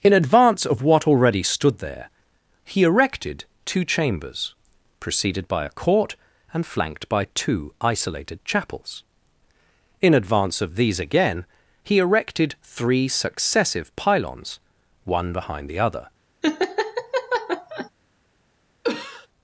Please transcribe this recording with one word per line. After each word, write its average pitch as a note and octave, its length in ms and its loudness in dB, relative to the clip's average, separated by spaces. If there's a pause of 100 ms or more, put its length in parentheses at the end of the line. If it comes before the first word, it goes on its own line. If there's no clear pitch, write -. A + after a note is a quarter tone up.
In G3 100 8
advance G3+ 520 6
of A#2 160 0
what D#3 260 4
already A#2+ 360 4
stood C3 340 0
there, C2 320 -10 (540)
he - 180 -2
erected F3 640 2 (200)
two F#2 200 -2
chambers, D#2+ 680 -4 (440)
preceded F#2 480 -4
by D#2+ 180 -2
a D2 60 -8
court - 460 0 (380)
and E3 140 -4
flanked D#2 420 -6
by G2+ 240 0
two E2 480 -4
isolated F2 640 -4
chapels. - 560 -6 (960)
In F3 140 6
advance G2 480 2
of F2 140 -6
these G#2 240 0
again, F2+ 460 0 (380)
he G#3 140 2
erected F3+ 640 0
three B2+ 460 0
successive - 880 -2
pylons, G#2+ 640 -2 (440)
one F2 280 -2
behind D#2+ 360 -6
the D#2+ 140 -8
other. C2 280 -2 (3250)